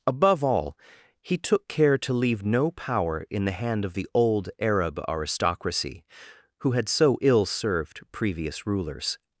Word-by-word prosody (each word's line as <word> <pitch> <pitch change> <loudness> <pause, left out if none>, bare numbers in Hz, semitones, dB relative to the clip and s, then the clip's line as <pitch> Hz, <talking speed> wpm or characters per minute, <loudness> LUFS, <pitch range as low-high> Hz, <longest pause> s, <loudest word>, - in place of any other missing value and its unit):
Above 150 +6 +4
all, 105 - 0 0.4
he 180 - -2
took 205 +3 0
care 150 -3 +4
to 130 - -3
leave 120 -4 +1
no 120 +10 +2
power 85 - -3
in 100 -1 -2
the 100 - 0
hand 110 +1 -3
of 95 - -7
the 95 +1 -5
old 110 -6 +2
Arab 95 -8 0
aristocracy, 80 +2 -2 0.6
who 135 - +1
had 120 -4 0
so 135 +3 +5
ill 120 -7 +5
served - - -3
previous 85 -8 -4
rulers. 100 -5 -3
110 Hz, 155 wpm, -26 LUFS, 95-130 Hz, 0.6 s, so